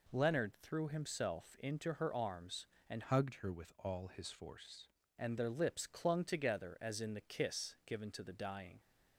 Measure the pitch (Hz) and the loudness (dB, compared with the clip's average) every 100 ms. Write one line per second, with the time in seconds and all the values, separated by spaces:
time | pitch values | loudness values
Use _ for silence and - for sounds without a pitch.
0 | - 127 151 156 104 - - 156 156 156 | -2 4 6 6 2 -4 -4 -2 0 -2
1 | 143 - 107 82 - - 135 151 170 147 | -4 0 0 0 -6 -6 -2 0 -2 0
2 | 160 120 110 90 90 - - _ _ 117 | 0 2 0 -2 -6 -8 -8 _ _ -6
3 | - 135 135 - 98 85 80 - 98 92 | 6 6 6 0 -4 -2 -8 -4 -2 -2
4 | 92 - 87 - 78 69 - - - _ | -4 -8 -8 -8 -10 -10 -14 -16 -16 _
5 | _ - 120 117 117 123 156 - - - | _ -4 -2 0 0 2 2 2 -8 0
6 | 175 170 170 170 135 101 87 87 113 110 | 4 4 2 2 4 2 -2 -4 -4 -2
7 | 110 104 _ - 131 - - - - 110 | -2 -4 _ 0 0 0 -6 -8 -6 -4
8 | 107 - 92 95 98 98 92 110 _ _ | -4 -8 -10 -4 -4 -4 -8 -14 _ _
9 | _ | _